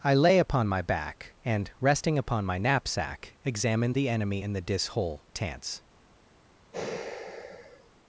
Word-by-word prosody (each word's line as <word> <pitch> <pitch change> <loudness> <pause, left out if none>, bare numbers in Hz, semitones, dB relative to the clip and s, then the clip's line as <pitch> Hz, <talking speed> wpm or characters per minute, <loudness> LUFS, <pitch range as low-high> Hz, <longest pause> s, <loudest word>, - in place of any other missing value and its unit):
I 140 -1 +5
lay 175 +7 +8
upon 130 -9 +3
my 95 -2 +1
back, 85 - -4
and, 105 -4 0
resting 145 +3 +3
upon 120 -5 0
my 90 -1 -1
knapsack, 125 +6 0
examined 120 -1 +1
the 135 0 +1
enemy 100 -4 -1
in 100 +1 -5
the 95 - -3
dis 95 +1 -1
hole - - -4
tance. - - -5
115 Hz, 135 wpm, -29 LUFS, 100-135 Hz, -, lay